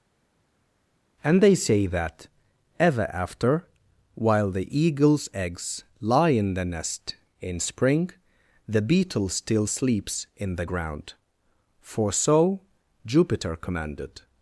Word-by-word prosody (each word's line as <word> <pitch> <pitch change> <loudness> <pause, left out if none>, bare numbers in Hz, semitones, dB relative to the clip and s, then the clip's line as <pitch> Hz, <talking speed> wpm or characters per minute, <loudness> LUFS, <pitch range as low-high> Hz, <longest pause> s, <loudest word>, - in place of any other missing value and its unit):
And 170 +7 +5
they 200 -3 +9
say 105 - +2
that 85 -2 -5 0.5
ever 155 - +3
after, 120 - -1 0.5
while 105 -3 +2
the 95 -1 -4
Eagle's 150 -2 +3
eggs 90 -3 -6 0.2
lie 150 +10 +4
in 100 -7 +1
the 90 0 -3
nest 85 -3 -6 0.2
in 90 -2 -7
spring, 145 - +1 0.6
the 110 0 +1
Beetle 145 - +1
still 105 +4 0
sleeps 110 -1 -1
in 95 -4 -6
the 85 -1 -4
ground. 80 -4 -7 0.7
For 105 -3 -2
so 160 - +4 0.4
Jupiter 150 - +1
commanded. 80 -4 -8
105 Hz, 110 wpm, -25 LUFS, 90-150 Hz, 0.7 s, they